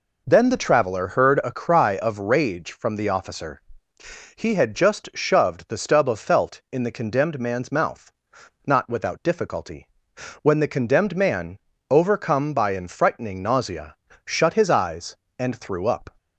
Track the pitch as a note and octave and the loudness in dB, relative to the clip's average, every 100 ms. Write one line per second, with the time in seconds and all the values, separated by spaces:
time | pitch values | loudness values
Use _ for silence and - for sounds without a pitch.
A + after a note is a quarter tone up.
0 | _ _ - F3+ B3 B3+ - C3 F#2 F#2 | _ _ 4 4 6 0 4 4 4 -2
1 | F#2 - C3 C#3 A#2+ - - E3 A#2+ G2 | -2 2 4 4 0 -8 2 4 4 2
2 | A#2 G#2 G2+ C#3 C3+ F2 D#2+ - A#2 G#2+ | -2 -4 0 2 2 -4 -12 -6 -6 -2
3 | G#2 F#2+ - - E2 C#2 _ - _ _ | -2 -2 -4 -12 -12 -14 _ -20 _ _
4 | - - - - A3+ F#3+ A#2+ G2+ F#3+ G#3 | -20 -20 -20 -6 -2 2 0 4 2 2
5 | - - - F#3 G2+ F2 - A2 - D3+ | -12 -10 0 2 2 -2 -10 -10 2 2
6 | C3+ A2 - D#3+ F2 - _ C3 A#2+ - | 2 -4 0 0 0 -8 _ -6 -6 -6
7 | A2 A#2+ D#3+ C#3+ A#2+ A#2+ A#2+ D3 A#2+ - | -2 0 -2 -2 -6 -6 -4 -4 -4 -6
8 | _ _ _ - - _ - C3+ - A#2 | _ _ _ -20 -20 _ 0 0 0 -6
9 | F#2 F2 - E3+ - E2+ - D2 _ _ | -4 -4 -4 -4 -6 -6 -10 -16 _ _
10 | _ - - - C#3+ D3+ C#3+ D3 A2+ C#3+ | _ -20 -20 0 2 2 0 -2 2 2
11 | G3+ F3 F#3+ G2+ E2+ F#2+ _ _ _ C#3+ | 2 0 -2 -2 -8 -14 _ _ _ 2
12 | F3 G#3 - C#3+ D3+ C3 G#2 F#2+ F2 - | 2 -2 0 0 0 0 -2 -2 -8 0
13 | F#3+ - A2+ F#2 G2 C3 A2 E2 D#2 _ | 0 0 -10 -6 -2 -2 -2 -10 -12 _
14 | _ - - - E3 A3 G3 B2+ F2+ E2 | _ -20 -10 0 2 2 2 2 0 -8
15 | - - _ - B2+ - - F2+ G2+ - | -14 -20 _ -6 -6 -6 -8 -4 -2 -4
16 | - _ _ | -8 _ _